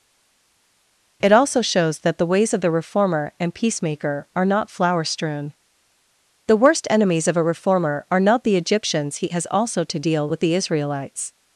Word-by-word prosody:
It 200 0 +4
also 250 +3 +5
shows 165 -7 +1
that 165 -2 -1
the 175 - +1
ways 200 +6 +2
of 230 - -1
the 175 -3 +1
reformer 165 -2 -1
and 175 -1 -3
peacemaker 150 -10 -3
are 185 +1 +1
not 200 +3 0
flower 175 -3 0
strewn. 150 -2 -5 0.9
The 220 -1 +6
worst 290 +7 +4
enemies 185 -7 +2
of 175 0 +1
a 165 - +3
reformer 165 -3 -1
are 185 +1 +2
not 215 +6 +3
the 215 -5 +2
Egyptians 170 -6 -1
he 180 - -4
has 175 0 -4
also 200 -3 0
to 165 +1 -6
deal 155 -1 -1
with 160 +1 -4
the 175 -2 +1
Israelites. 145 -7 -4
175 Hz, 170 wpm, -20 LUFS, 160-205 Hz, 0.9 s, The